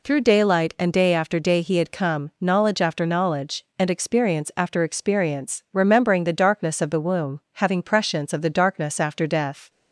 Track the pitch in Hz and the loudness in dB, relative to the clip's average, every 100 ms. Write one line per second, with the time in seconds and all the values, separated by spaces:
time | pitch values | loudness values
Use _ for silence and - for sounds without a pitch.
0 | - 294 240 208 208 170 165 - 175 185 | 0 2 4 4 4 2 0 -2 0 2
1 | 185 170 160 170 170 175 170 175 165 - | 2 2 0 -2 0 0 0 -2 -2 -2
2 | 180 156 143 _ 180 190 214 190 170 - | -2 -2 -6 _ 0 2 2 0 -2 -2
3 | 170 170 185 147 139 - _ - 185 175 | -2 0 0 -2 -6 -10 _ -4 -2 -2
4 | - 233 226 156 151 - 175 175 160 - | 0 0 2 -2 -4 -4 -4 -2 -2 -2
5 | - 202 170 143 131 - _ 190 196 226 | -2 0 0 -2 -8 -12 _ 0 4 4
6 | 240 185 170 160 190 208 165 - 156 160 | 4 2 0 2 2 2 -2 -2 -2 -2
7 | 160 185 143 143 _ - 196 185 - 214 | -2 -2 -4 -8 _ -2 0 0 0 0
8 | - 156 143 156 160 156 185 - 151 - | 0 -4 -4 -2 -2 2 0 0 -6 -2
9 | 151 - 160 160 143 143 - _ _ | -4 -2 -2 -2 -4 -8 -20 _ _